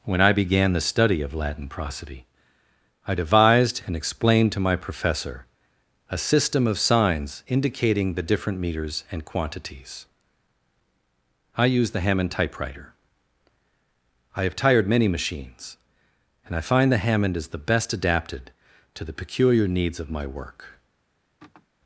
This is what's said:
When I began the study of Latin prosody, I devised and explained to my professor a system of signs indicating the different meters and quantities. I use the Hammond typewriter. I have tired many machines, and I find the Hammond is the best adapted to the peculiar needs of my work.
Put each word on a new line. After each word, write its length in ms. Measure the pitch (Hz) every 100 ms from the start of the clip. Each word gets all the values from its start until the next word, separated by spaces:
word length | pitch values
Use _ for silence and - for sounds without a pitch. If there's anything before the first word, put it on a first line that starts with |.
When 180 | - 92
I 120 | 98
began 400 | 101 90 95 95
the 80 | 85
study 400 | - - 113 85
of 140 | 71
Latin 320 | 78 73 73 71
prosody, 580 | - 76 - - 65 _ _ _ _ _ _ _ _ -
I 60 |
devised 720 | 90 80 107 110 120 123 -
and 100 | -
explained 560 | 82 - - 117 113 110
to 60 | 98
my 160 | 95
professor 720 | 87 - - 87 80 - 62 - _ _ _ _ _ _
a 80 | 92
system 480 | - 151 - 139
of 140 | 120 98
signs 640 | - 117 101 78 73 - -
indicating 680 | 127 135 - 117 104 95
the 80 | 90
different 360 | 85 104 - 92
meters 440 | 87 80 78 73 -
and 140 | 82
quantities. 840 | - 95 78 - - 67 - - - _ _ _ _ _ _ _ _ _ _ _ _ _ _
I 120 | - 127
use 240 | 123 113
the 100 | 101
Hammond 300 | 95 95 90
typewriter. 640 | - 82 - 67 69 - _ _ _ _ _ _ _ _ _ _ _ _ _ _
I 60 | -
have 140 | 95
tired 320 | - 135 123 95
many 200 | 120 110
machines, 680 | 87 - 76 64 60 - - _ _ _ _ _ _ -
and 80 |
I 60 | 85
find 300 | - 127 131
the 60 | 120
Hammond 400 | 107 107 98 85
is 120 | 78
the 200 | 80 73
best 240 | 117 -
adapted 560 | 101 90 85 - 69 - _ _ _ _
to 100 | -
the 80 | 78
peculiar 540 | - - - 127 120 98
needs 320 | 90 87 78
of 100 | 73
my 160 | 76
work. 540 | 71 69 62 - - - _ _ _ _ _ _ - - _ _